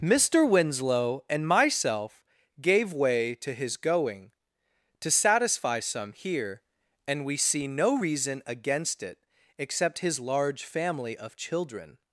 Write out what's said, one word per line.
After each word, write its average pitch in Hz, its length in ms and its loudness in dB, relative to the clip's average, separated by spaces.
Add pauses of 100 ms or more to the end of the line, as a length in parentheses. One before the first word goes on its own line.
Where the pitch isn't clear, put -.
Mister 269 400 4
Winslow 131 840 2
and 156 180 -2
myself 160 760 2 (360)
gave 190 320 4
way 123 440 2
to - 180 -8
his 120 240 -6
going, 120 540 -2 (680)
to 156 120 -4
satisfy 208 680 2
some 107 340 -8
here, 117 500 -6 (440)
and 143 160 -4
we 143 140 -4
see 143 300 0
no 185 340 0
reason 139 480 -2
against 139 560 -4
it - 220 -12 (320)
except 165 420 -4
his 160 220 -2
large 139 420 -2
family 151 540 -4
of 110 180 -14
children. 110 640 -6 (140)